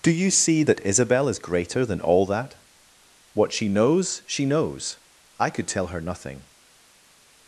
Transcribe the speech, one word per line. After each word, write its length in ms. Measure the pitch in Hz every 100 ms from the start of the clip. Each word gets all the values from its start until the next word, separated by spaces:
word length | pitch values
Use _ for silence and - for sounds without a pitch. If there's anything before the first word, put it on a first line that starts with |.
Do 100 | 165
you 200 | 165 190
see 320 | - - 160
that 200 | 143 -
Isabel 420 | 98 113 117 127 139
is 100 |
greater 500 | 98 - 87 87 127
than 160 | 123 87
all 240 | 78 90 95
that? 380 | 101 135 - _ _ _ _ _ _ _
What 200 | 107 104
she 160 | - 107
knows, 540 | 98 120 175 175 - -
she 200 | - 139
knows. 520 | 151 107 67 - - _ _ _ -
I 100 | 127
could 200 | - -
tell 200 | 101 90
her 140 | 90
nothing." 440 | 82 92 67 69 - _ _ _ _ _ _ _ _ _